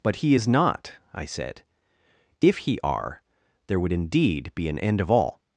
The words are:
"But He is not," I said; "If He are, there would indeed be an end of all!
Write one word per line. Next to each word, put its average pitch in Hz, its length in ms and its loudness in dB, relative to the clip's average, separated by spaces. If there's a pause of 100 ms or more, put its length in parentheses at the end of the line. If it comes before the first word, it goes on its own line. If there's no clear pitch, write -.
"But 107 140 0
He 147 180 2
is 113 140 2
not," 135 460 0 (200)
I 76 120 -10
said; - 360 -10 (760)
"If 180 180 4
He - 260 -4
are, 57 380 -6 (460)
there 95 120 0
would 87 120 0
indeed 87 640 0
be 82 140 -4
an 76 100 -4
end 104 220 0
of 90 100 -2
all! 110 300 2 (180)